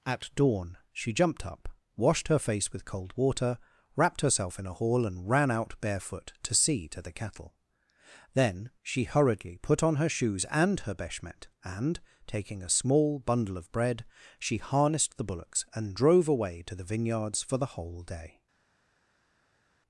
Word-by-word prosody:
At 125 -2 -4
dawn 100 -11 +1
she 115 - -5
jumped 165 +6 +2
up, - - -13 0.2
washed 165 0 +3
her 155 -3 +4
face 105 -5 -1
with 95 - -11
cold 95 -1 -9
water, 125 -2 0 0.4
wrapped 170 +5 +3
herself 105 - +2
in 100 - -9
a 90 - -9
hall, 115 +5 +1
and 90 -1 -7
ran 140 +1 +5
out 115 -1 -3
barefoot 100 -4 -6
to - - -4
see - - +5
to - - -11
the - - -13
cattle. - - -11 0.8
Then 120 -3 +1
she 125 -4 -2
hurriedly 110 -12 +2
put 150 - +1
on 160 0 +4
her 160 +3 +2
shoes 105 -9 0
and 175 - +2
her 100 -4 -7
beshmet - - -10 0.2
and, 120 - -4 0.3
taking 105 -1 -7
a 90 - -13
small 145 - +4
bundle 120 -6 -1
of 90 +4 -14
bread, 120 -1 -1 0.3
she - - -2
harnessed 145 +1 +2
the - - -5
bullocks 95 -5 -3
and 105 -4 -6
drove 160 - +6
away 105 - -1
to 85 - -11
the 95 - -11
vineyards 110 -1 -2
for 130 - -2
the 135 -1 -5
whole 85 0 -10
day. 85 -3 -14
115 Hz, 170 wpm, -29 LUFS, 95-140 Hz, 0.8 s, drove